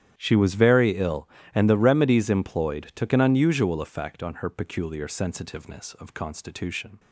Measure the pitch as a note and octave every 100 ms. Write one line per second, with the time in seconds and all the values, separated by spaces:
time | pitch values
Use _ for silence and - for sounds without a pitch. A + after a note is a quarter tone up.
0 | _ _ - A2 G2 G2 A#2 B2+ A#2 F#2
1 | F2+ D2+ - - - G#2+ G#2 G#2 A#2+ D3
2 | C#3+ A#2+ G#2+ G2 F#2 F2 D#2 D2 - -
3 | A2 B2+ C3 C3 D#3 C#3+ G2 D#2+ D2+ -
4 | D2+ - F2 E2 F2+ - E2+ - E2 D#2
5 | D2 - F#2 - E2 - - D2+ - -
6 | F2+ - D#2+ D2+ - - F2+ - G#2+ G2+
7 | _